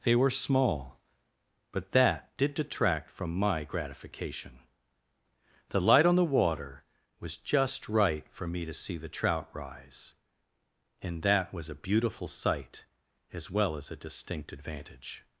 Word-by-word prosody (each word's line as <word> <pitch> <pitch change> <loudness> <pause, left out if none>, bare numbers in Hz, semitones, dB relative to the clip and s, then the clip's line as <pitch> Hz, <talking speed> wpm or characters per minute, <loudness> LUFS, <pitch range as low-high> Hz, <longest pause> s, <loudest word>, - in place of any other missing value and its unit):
They 120 -1 +5
were 130 +3 +5
small, 125 - +1 0.7
but 95 0 -5
that 130 0 +4
did 140 +2 +2
detract 150 0 0
from 85 -1 -6
my 95 -5 +1
gratification. 75 -5 -7 1.1
The - - +1
light 145 +5 +8
on 175 0 +6
the 180 0 +5
water 80 - 0 0.4
was - - -6
just 135 -2 0
right 100 -8 +2
for 90 - -8
me 85 0 -4
to 80 - -7
see 90 +1 -3
the 80 0 -9
trout - - -1
rise, - - -11 0.9
and 85 -3 -5
that 100 -1 +3
was 85 -3 -7
a 75 - -7
beautiful 105 +9 0
sight - - -3 0.5
as 85 -3 -5
well 100 -5 +1
as 75 0 -7
a - - -6
distinct 75 -5 -6
advantage. 75 -2 -10
90 Hz, 145 wpm, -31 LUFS, 80-125 Hz, 1.1 s, light